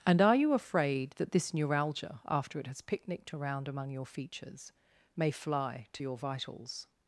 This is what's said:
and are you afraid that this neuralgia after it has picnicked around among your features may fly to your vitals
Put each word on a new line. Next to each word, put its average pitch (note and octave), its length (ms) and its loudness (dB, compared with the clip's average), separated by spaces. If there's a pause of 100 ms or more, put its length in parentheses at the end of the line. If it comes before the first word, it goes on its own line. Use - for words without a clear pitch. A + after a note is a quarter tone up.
and F3 160 8
are G#3+ 140 8
you D4 180 4
afraid C#3+ 640 0
that - 140 -2
this - 220 2
neuralgia D3 720 0
after - 320 0
it - 80 -8
has C3 140 -10
picnicked - 520 -6
around C#3 340 -4
among C#3 240 -6
your C3 140 -6
features - 680 -12 (440)
may D#3 160 2
fly C3+ 640 -4
to - 100 -10
your C3 160 -4
vitals C3 720 -8 (200)